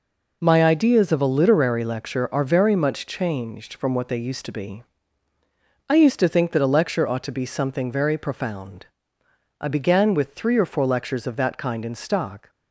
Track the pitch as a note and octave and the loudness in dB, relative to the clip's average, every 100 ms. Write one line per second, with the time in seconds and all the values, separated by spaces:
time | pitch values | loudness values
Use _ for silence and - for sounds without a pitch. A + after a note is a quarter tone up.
0 | _ _ _ _ E3+ D#3+ D#3+ D#3+ A3+ A#3+ | _ _ _ _ 2 4 4 4 4 4
1 | G3 D3 C3+ C3+ F#3 G3 B2+ A#2 A2+ A2+ | 2 0 2 2 4 4 2 0 -2 -6
2 | - C3 B2 C#3 C3 E3+ G#3+ G3 C#3 A#2+ | -6 -4 -2 -2 2 2 2 2 0 -2
3 | - - F3+ C#3+ A2+ G#2+ - - C3+ B2+ | -12 -6 -4 -4 -6 -12 -16 -6 -2 -2
4 | B2 A#2+ A#2+ B2+ - A2+ G2+ G2+ - _ | -2 -6 -4 -8 -8 -10 -10 -12 -18 _
5 | _ _ _ _ _ _ _ _ - D#4 | _ _ _ _ _ _ _ _ 0 6
6 | D4 - E3+ F3 E3+ D3+ C3+ D3 F3 - | 6 6 2 2 2 2 4 2 2 0
7 | B2 B2+ - C3 B2+ - C3+ C3+ B2+ C3 | 0 -2 -4 -6 -6 -4 -4 -2 -4 -2
8 | D3 D#3 - - A#2+ G2+ F#2+ F#2+ - _ | -2 -2 -4 -6 -6 -6 -12 -16 -20 _
9 | _ _ _ _ _ _ C#3+ C#3 D3+ F3+ | _ _ _ _ _ _ -4 -2 2 4
10 | G#3+ E3+ C3+ - A3+ A#3+ F3+ - C3 B2+ | 4 2 -2 -4 0 2 0 0 0 0
11 | - B2+ B2 A2+ B2+ - C3 A#2 A2+ A#2 | -2 -6 -6 -4 -4 -2 -6 -4 -6 -10
12 | - G3 A2+ G2+ _ _ _ | -4 -4 -4 -10 _ _ _